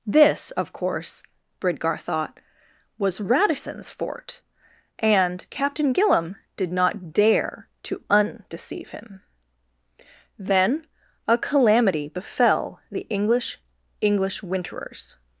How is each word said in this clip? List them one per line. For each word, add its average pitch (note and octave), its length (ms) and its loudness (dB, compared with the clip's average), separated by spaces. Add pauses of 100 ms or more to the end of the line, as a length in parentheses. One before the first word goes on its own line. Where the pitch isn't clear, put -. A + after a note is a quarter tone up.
This, G#3+ 460 4
of - 220 -4
course, - 500 -6 (360)
Bridgar E3 400 -2
thought, D#3+ 400 -4 (580)
was G3 240 -2
Radisson's - 680 0
fort, - 520 -8 (580)
and F#3+ 500 2
Captain C#4 440 0
Gillam G#3+ 420 2 (220)
did F3+ 140 -2
not F3+ 420 -2
dare G#3 540 2 (160)
to - 260 -6
undeceive - 840 -2
him. - 300 -14 (1160)
Then G3 480 2 (420)
a A#3 100 4
calamity A3 720 2
befell F#3 680 0 (120)
the G3+ 180 -6
English G#3+ 500 -2 (420)
English G3+ 400 0
winterers. - 760 -6 (240)